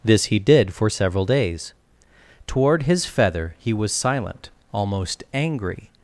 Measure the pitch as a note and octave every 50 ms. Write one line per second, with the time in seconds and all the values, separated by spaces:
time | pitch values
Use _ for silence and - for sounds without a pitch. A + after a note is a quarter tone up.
0 | - A2 A2 G2+ - - G#2+ G#2 G2+ - D3+ C#3+ G#2 F#2 - - A2 G#2+ - -
1 | G2+ F#2+ F2 G2 F#2+ G2 B2+ C#3+ A#2 F2 E2+ D#2+ - - - _ _ _ _ _
2 | _ _ _ - - - - _ - - - C3 C3+ C#3+ D#3+ D#3+ C3+ C#3+ F3 F3+
3 | - - - - A2+ F#2 E2 E2+ E2 E2 - _ - A#2+ A2 G#2 G#2+ G2+ - -
4 | - B2+ C3+ C#3 G2+ F2+ - - - - - _ _ _ - G2+ G2+ G2+ G2 G2
5 | F#2+ F2 - _ - _ - C#3 D3+ E3 D#3 B2+ G2 F2+ F2+ - - _ _ _